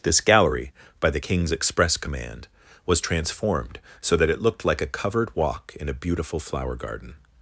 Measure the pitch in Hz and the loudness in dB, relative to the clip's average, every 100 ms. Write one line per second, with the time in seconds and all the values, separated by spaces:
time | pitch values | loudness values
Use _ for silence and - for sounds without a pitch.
0 | 82 82 - 107 82 60 64 _ - _ | 4 4 8 8 6 2 -6 _ -20 _
1 | 82 73 - 90 82 82 - - 85 - | 0 0 -2 0 0 0 0 2 2 0
2 | - 69 60 58 - _ - - - 87 | -4 -6 -8 -12 -16 _ -20 -12 0 0
3 | - 85 78 - 107 80 58 - - - | 2 -2 -2 -2 0 0 -4 -14 -18 -10
4 | - 82 80 80 113 - 90 76 73 - | 0 4 4 4 0 2 -2 0 -4 -4
5 | 101 113 117 - 76 - - - 73 65 | -2 -2 -2 0 -2 -2 -12 -10 -8 -4
6 | 87 87 - 80 - 71 65 60 53 57 | -2 -2 -2 -6 -6 -6 -4 -6 -8 -10
7 | 62 - _ _ | -14 -20 _ _